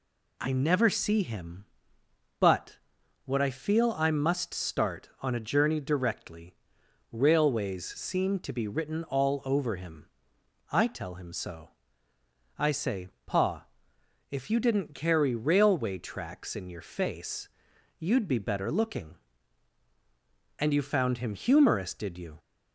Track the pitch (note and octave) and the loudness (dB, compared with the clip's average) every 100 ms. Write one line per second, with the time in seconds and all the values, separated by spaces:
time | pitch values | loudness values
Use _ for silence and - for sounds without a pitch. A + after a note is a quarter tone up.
0 | _ _ _ _ C3+ C3 D3 F3+ A3 - | _ _ _ _ -2 0 2 4 4 2
1 | - A3 C#3+ G#2 E2+ F2+ - _ _ _ | 0 0 0 -4 -6 -12 -16 _ _ _
2 | _ _ _ _ F3+ A#2+ - - _ _ | _ _ _ _ 6 6 -2 -20 _ _
3 | _ _ - C3+ C#3 B2+ - G#3+ A#3 F3+ | _ _ -4 0 0 -2 2 2 2 2
4 | D#3+ D3+ D3+ F3 - - - - G#2+ E2+ | 0 2 2 0 -6 -6 -4 0 -2 -2
5 | - _ C3 A#2+ A2 C#3+ D3+ D#3 C#3 C#3+ | -14 _ -4 -4 0 2 2 0 0 0
6 | B2+ - - E2 E2+ _ _ _ _ _ | 0 -2 -12 -14 -16 _ _ _ _ _
7 | _ A2+ C#3+ E3 D3+ A#2 G2 F#2 - - | _ 2 4 6 4 2 -2 -4 -8 -12
8 | - F3+ F#3+ G3 - A#2+ G#2+ A#2+ D3+ D#3+ | -6 -2 0 0 -2 -4 -2 -2 -4 -6
9 | E3 C3+ C#3 C#3 C3 C#3+ B2+ F#2 F2+ D#2 | -2 0 2 0 0 0 0 -4 -6 -12
10 | - _ _ _ _ _ _ D#3 A#3 - | -20 _ _ _ _ _ _ 0 0 -2
11 | F#2+ F2+ F2 E2 - E2 D#2+ _ _ _ | -8 -8 -10 -8 -8 -10 -16 _ _ _
12 | _ _ _ _ _ - D3+ C#3+ - G2 | _ _ _ _ _ -2 -2 0 -4 -4
13 | F#2 _ - F3 A2 D#2+ _ _ _ _ | -8 _ -2 2 2 0 _ _ _ _
14 | _ _ _ C3+ - A3+ A#3 G#3 D3+ C#3+ | _ _ _ -8 -2 0 2 0 -2 -4
15 | D#3+ D#3+ C#3+ A#2 B2 F#3 G#3+ F3 A2+ F#2 | 0 2 2 2 2 4 4 4 -2 -4
16 | - - E2 F2+ - G#2+ F2+ E2+ - - | -8 -8 -8 -10 -10 -8 -8 -12 -10 -4
17 | E3+ F2+ - - - _ _ _ _ _ | -4 -4 -10 -10 -12 _ _ _ _ _
18 | D#3+ B3 F#3 B2 G2+ G2+ G2+ E3+ A3 A2+ | 0 0 2 -2 0 -2 -2 -2 -2 -4
19 | D#2 E2 _ _ _ _ _ _ _ _ | -10 -18 _ _ _ _ _ _ _ _
20 | _ _ _ _ _ - D3+ D3 C3+ C#3 | _ _ _ _ _ -4 0 0 0 0
21 | B2+ A#2+ A#2 G2+ - C#4+ C4+ G#2+ F#2 - | 0 0 -4 -2 4 6 6 4 -2 -6
22 | G2+ F2 E2+ D2+ _ _ _ | -6 -6 -12 -12 _ _ _